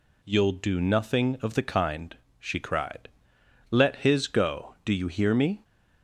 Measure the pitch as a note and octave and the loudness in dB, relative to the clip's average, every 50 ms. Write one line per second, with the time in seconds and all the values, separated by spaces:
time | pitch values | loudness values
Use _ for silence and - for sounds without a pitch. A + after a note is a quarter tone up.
0 | _ _ _ _ _ G2+ G2+ G#2 G2+ G2 F#2+ F#2 - G2+ F#2+ F2+ F2 F#2 G#2 A2 | _ _ _ _ _ 0 2 4 4 4 0 0 -2 -2 0 0 2 2 2 0
1 | A2+ - - B2 B2 B2+ C3 B2+ - A2 A2+ B2+ - - - G2+ F2 D#2 D2+ D#2 | 0 0 0 0 0 0 -2 -2 -6 -4 -2 -4 -4 0 0 0 0 0 -4 -8
2 | E2+ E2+ - - _ _ _ _ - - - - - - E2 D#2 C#2+ - - - | -10 -14 -16 -20 _ _ _ _ -10 -6 -6 -6 -4 -2 -2 -2 -2 -4 -10 -16
3 | _ - _ _ _ _ _ _ _ _ _ _ _ _ A#2 A#2+ C3+ - - - | _ -20 _ _ _ _ _ _ _ _ _ _ _ _ 4 4 4 4 2 0
4 | - C3+ C#3+ C#3 C3 - - A2+ F#2 D#2 C#2+ D2 - - - _ _ G#2+ G2+ F2+ | 2 2 2 2 0 0 0 0 0 0 -2 -6 -12 -16 -20 _ _ -2 -2 -2
5 | F#2 F2 E2+ F#2+ G2+ G#2 A2 B2 C3+ E3 G#3 G#3 _ _ _ _ _ _ _ _ | -2 -4 -2 0 2 2 4 2 2 0 -2 -6 _ _ _ _ _ _ _ _